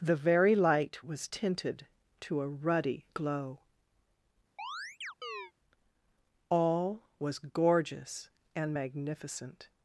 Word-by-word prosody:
The 170 +1 +4
very 170 +7 +7
light 160 -7 +4
was 155 -4 -6
tinted 190 -5 -3 0.3
to 155 -6 -2
a 140 - -2
ruddy 145 -1 -1
glow. 145 -3 -3 2.9
All 175 +5 +2 0.2
was 145 -1 -3
gorgeous 165 - +1 0.2
and 155 -1 -2
magnificent. 140 -2 -6
155 Hz, 85 wpm, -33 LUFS, 145-170 Hz, 2.9 s, very